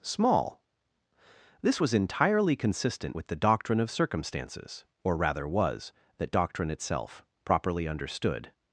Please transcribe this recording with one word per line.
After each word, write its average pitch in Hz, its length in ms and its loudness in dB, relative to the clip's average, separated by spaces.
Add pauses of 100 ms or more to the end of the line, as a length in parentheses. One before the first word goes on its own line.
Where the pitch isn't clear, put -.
Small 202 580 2 (1040)
this 247 160 2
was 131 160 2
entirely 160 640 2
consistent 98 640 -2
with 82 140 -8
the 85 80 -4
doctrine 110 420 2
of 113 100 0
circumstances, - 960 -6 (200)
or 90 120 2
rather, 73 300 0
was 76 460 -2 (260)
that 76 140 -4
doctrine 90 360 0
itself, 73 560 -6 (200)
properly 85 420 2
understood. 73 640 -4 (220)